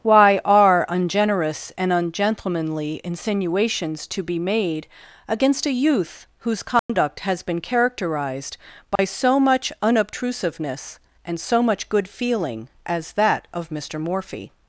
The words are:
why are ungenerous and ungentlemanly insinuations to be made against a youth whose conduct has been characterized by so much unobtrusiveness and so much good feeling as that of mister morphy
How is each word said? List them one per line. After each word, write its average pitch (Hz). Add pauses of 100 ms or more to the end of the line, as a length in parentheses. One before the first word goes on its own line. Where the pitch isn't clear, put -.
why 208
are 196
ungenerous 180
and 185
ungentlemanly 170
insinuations 175
to -
be 170
made 175 (420)
against 262
a 285
youth 254 (120)
whose 226
conduct 202
has 185
been 170
characterized 160 (340)
by 196
so 262
much 262
unobtrusiveness 208 (220)
and 170
so 240
much 226
good 202
feeling 160 (180)
as 170
that 208
of 170
mister 151
morphy 165 (160)